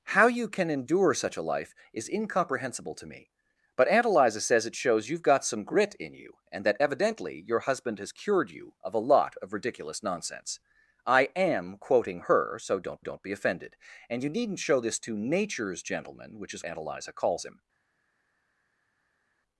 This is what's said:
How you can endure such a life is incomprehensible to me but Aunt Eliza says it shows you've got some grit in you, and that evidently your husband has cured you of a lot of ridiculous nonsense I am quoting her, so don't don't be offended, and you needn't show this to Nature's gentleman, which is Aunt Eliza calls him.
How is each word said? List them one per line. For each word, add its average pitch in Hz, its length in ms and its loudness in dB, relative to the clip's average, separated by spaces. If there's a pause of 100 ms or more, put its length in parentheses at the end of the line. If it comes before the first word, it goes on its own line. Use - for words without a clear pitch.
How 208 220 6
you 240 220 0
can 180 200 -2
endure 147 440 2
such - 240 -2
a 90 40 -6
life 76 320 -4 (200)
is 113 160 -8
incomprehensible 139 880 -4
to - 120 -14
me 78 220 -18 (480)
but 131 100 8
Aunt 214 180 4
Eliza 131 360 6
says 113 260 4
it 110 80 -8
shows 110 340 0
you've 165 140 -6
got 139 200 4
some 107 200 -4
grit 202 320 0
in 73 180 -12
you, - 200 -20 (180)
and 95 140 -10
that 104 160 4
evidently 139 580 -2
your 113 220 -2
husband 117 400 -4
has 98 100 -10
cured 170 400 0
you - 320 -18
of 95 100 -8
a 110 120 0
lot 120 380 4
of 95 100 -10
ridiculous 92 500 -6
nonsense 85 580 -8 (440)
I 131 320 4
am 104 400 0
quoting 104 460 2
her, 87 360 2
so 101 200 -2
don't 73 240 -10
don't 71 240 -10
be 95 80 -8
offended, 98 460 -4 (320)
and 123 140 -6
you 143 60 -4
needn't 202 300 -4
show 135 220 2
this 113 180 -4
to 113 180 -6
Nature's 120 640 -4
gentleman, 71 560 -10
which 95 160 -12
is - 120 -14
Aunt 82 140 -10
Eliza 76 340 -10
calls 92 320 -2
him. - 180 -18 (2000)